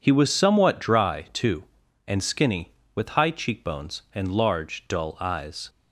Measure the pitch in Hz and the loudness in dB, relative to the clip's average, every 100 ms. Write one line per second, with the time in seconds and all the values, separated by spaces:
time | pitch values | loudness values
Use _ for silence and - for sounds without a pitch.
0 | - 139 143 - 196 208 185 - - 113 | 4 4 2 4 4 6 4 2 2 2
1 | 95 76 - - 117 80 - _ _ _ | 2 -2 -8 -4 -2 -2 -8 _ _ _
2 | - 98 - - 143 92 82 _ _ - | -4 -2 -2 0 0 0 -8 _ _ -6
3 | 110 - 160 165 - 107 - 73 80 - | -2 0 -2 -2 -6 -6 -6 -8 -10 -14
4 | _ 104 95 101 113 85 78 - _ 90 | _ -6 -2 0 2 0 -4 -12 _ -4
5 | 80 - 90 85 73 - - _ _ | -4 -6 -6 -6 -8 -14 -16 _ _